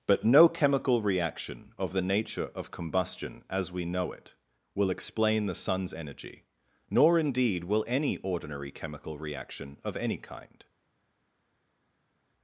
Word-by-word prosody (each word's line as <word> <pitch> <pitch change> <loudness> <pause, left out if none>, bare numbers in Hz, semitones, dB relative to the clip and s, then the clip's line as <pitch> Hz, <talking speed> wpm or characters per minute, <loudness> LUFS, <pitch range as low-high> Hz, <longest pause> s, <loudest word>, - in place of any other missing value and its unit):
But 100 - +3
no 145 +9 +9
chemical 135 -6 +2
reaction 90 -6 -2
of - - -3
the 95 -1 0
nature 95 +4 -1
of - - -7
combustion 90 +2 -3
as 95 -1 -2
we 90 -1 -4
know 90 +1 -2
it - - -17 0.4
will 100 -1 +1
explain 110 +3 +2
the 95 - -2
sun's 95 0 +1
energy, 75 -4 -10 0.5
nor 165 +3 +6
indeed 125 - +1
will 105 +4 +1
any 135 +4 0
ordinary 75 -7 -5
chemical 75 0 -9
reaction 70 -2 -8
of - - -4
any - - -2
kind. - - -15
95 Hz, 135 wpm, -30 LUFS, 85-110 Hz, 0.5 s, no